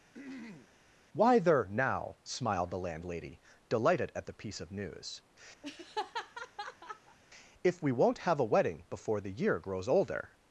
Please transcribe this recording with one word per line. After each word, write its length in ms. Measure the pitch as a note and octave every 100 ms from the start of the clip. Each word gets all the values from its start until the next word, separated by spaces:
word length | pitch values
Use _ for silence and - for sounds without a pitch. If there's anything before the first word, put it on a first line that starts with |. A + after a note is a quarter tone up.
| _ - C#4 C4 A3+ D#3+ A2+ _ _ _ _
"Why, 260 | C#3+ A3+ A#3+
there 280 | F3 C#3+ F#2
now," 480 | G#2 C3 F#2 - -
smiled 460 | - - A#2 F#2+ F2+
the 80 | F#2+
landlady, 640 | F2+ E2 F2+ E2+ D#2 C2 - - _
delighted 440 | A#2+ C#3 E3+ G2
at 140 | F2+ -
the 120 | -
piece 200 | A2+ -
of 100 | E2+
news," 540 | G2 F#2+ - - - _ _ - - D4 - F4+ G4+ F#4 A4+ - A#4 B4 - G#4 - E4 G#4+ - - _ - - _
if 200 | F3+ F3
we 80 | D3
won't 280 | A#2+ G3+ C4
have 200 | - D3+
a 60 |
wedding 420 | A2+ E3+ C3+ D#2 -
before 300 | A2 - G#2
the 140 | G2
year 260 | G2 G3+ G2+
grows 300 | F#2+ F#2 G2
older! 500 | F3 D#3 A1+ - _ _